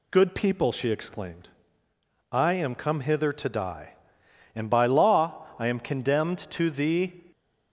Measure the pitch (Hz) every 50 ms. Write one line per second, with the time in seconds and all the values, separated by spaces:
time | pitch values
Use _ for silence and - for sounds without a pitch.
0 | _ _ - 185 190 185 190 - - 196 190 190 160 123 113 - - 117 107 -
1 | - - - 113 95 90 82 87 87 - _ _ _ _ _ _ _ _ _ _
2 | _ _ _ _ _ _ - 123 147 170 185 185 165 131 123 - - 147 156 151
3 | 123 139 151 139 151 147 143 - - 131 107 110 95 92 85 78 76 - - _
4 | _ _ _ _ _ _ _ _ _ _ _ 117 113 107 117 117 120 120 131 151
5 | 180 220 208 165 160 170 - - - - - - 117 120 123 120 - - 151 135
6 | 120 139 143 151 156 170 180 175 - - - - 170 165 143 135 147 156 165 175
7 | 185 180 - - - - _ _ _ _ _ _ _ _